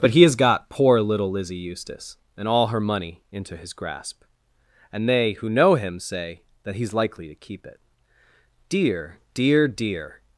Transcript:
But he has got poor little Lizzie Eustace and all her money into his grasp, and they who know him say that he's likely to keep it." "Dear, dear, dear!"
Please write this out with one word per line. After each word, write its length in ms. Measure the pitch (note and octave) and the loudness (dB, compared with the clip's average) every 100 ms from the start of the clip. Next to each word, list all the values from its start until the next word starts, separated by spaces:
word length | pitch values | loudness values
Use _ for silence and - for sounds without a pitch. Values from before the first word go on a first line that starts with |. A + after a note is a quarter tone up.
But 100 | B2+ | 4
he 120 | C#3 | 8
has 120 | E3+ | 6
got 340 | A#2+ B2+ G#2+ _ | 6 2 2 _
poor 300 | - C3+ A#2+ | 2 4 6
little 320 | G#2+ G#2+ F#2+ | 4 0 -2
Lizzie 240 | G2 F2 | -4 -6
Eustace 600 | F2+ F2 F2 - - - - _ - | -8 -10 -12 -14 -16 -16 -20 _ -8
and 100 | G#2 | -2
all 200 | A#2 A2+ | 0 0
her 140 | A2+ | 0
money 400 | G#2 G2+ E2+ F2 _ | -2 -4 -6 -16 _
into 260 | G2+ F#2+ E2 | -12 -12 -14
his 160 | E2+ | -16
grasp, 500 | - F2 C#2 - - _ _ _ _ _ _ _ | -12 -10 -10 -14 -18 _ _ _ _ _ _ _
and 160 | G#2+ A2+ | -4 0
they 240 | B2 A2+ | 2 0
who 160 | G2 A2+ | -2 -2
know 260 | A#2 F3+ | 2 4
him 240 | D#3+ G2 F2 | 4 -2 -8
say 440 | - F#2 E2+ E2+ _ _ | -10 -8 -8 -12 _ _
that 140 | G2+ G2+ | -12 -6
he's 160 | A2+ | -4
likely 340 | A2 A2 - D#2+ | -2 -2 -6 -16
to 80 | |
keep 320 | D2+ - F#2+ B1+ | -18 -16 -16 -16
it." 140 | - _ _ _ _ _ _ _ _ _ | -20 _ _ _ _ _ _ _ _ _
"Dear, 500 | G3 D#3 F2+ D2+ - _ | 0 0 -2 -8 -18 _
dear, 320 | - B2+ D3+ D3 | 0 2 4 2
dear!" 540 | G#2 A2 F2 D2 - _ | -2 -6 -6 -10 -18 _